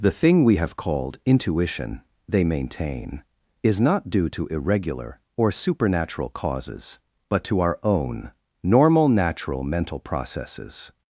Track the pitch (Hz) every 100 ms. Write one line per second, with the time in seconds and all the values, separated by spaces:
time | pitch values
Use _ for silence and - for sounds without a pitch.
0 | 98 - 160 180 120 92 82 - - 73
1 | 65 - - 131 - 82 87 - 58 57
2 | _ _ - 101 82 76 65 - 78 64
3 | - 71 _ _ _ _ 113 101 127 190
4 | 90 98 80 - 80 80 71 101 85 64
5 | 58 - _ - 110 - - - 107 87
6 | 82 - 64 - 73 65 64 52 - -
7 | _ _ _ 98 - 98 87 - 107 95
8 | 65 57 58 _ _ _ 90 120 156 160
9 | 151 110 87 82 - 65 67 82 80 69
10 | - 73 - - 60 - 52 - - _
11 | _